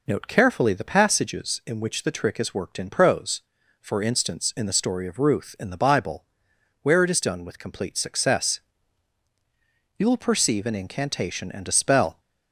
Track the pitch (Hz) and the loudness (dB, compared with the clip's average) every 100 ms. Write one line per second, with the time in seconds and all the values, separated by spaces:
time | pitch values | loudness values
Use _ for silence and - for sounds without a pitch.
0 | - 104 - - 254 - 117 92 - 190 | -2 -4 2 4 4 4 2 2 2 4
1 | 208 - 104 90 - - - 110 110 - | 4 2 -2 -4 -6 -8 -6 -4 -4 -2
2 | 156 - 113 - 117 101 87 - 92 - | -4 -2 -2 -2 -4 -4 -6 -10 -6 4
3 | 180 87 - - _ _ _ _ - 104 | 4 4 -4 -8 _ _ _ _ -6 -2
4 | 110 120 - 85 - - 101 - 113 92 | 0 0 -2 -4 -6 -4 -2 -2 -2 -4
5 | 92 101 147 110 - - 107 90 131 143 | -6 0 2 2 -4 -12 -10 0 4 4
6 | 82 78 _ _ _ _ _ _ 135 175 | 0 -10 _ _ _ _ _ _ 2 2
7 | 180 180 - 90 87 - 92 - 95 - | 2 0 -2 -6 -10 -12 -14 -8 -8 -6
8 | - - - 120 - - _ _ _ _ | -6 -2 2 2 0 -6 _ _ _ _
9 | _ _ _ _ _ _ _ _ _ _ | _ _ _ _ _ _ _ _ _ _
10 | 214 247 - 214 - 104 113 104 92 - | 2 2 0 2 2 0 -2 -4 -6 -6
11 | 143 - 90 - 92 98 90 - - 139 | -4 -4 -4 -6 -10 -10 -2 0 4 4
12 | 82 - _ _ _ | 4 -4 _ _ _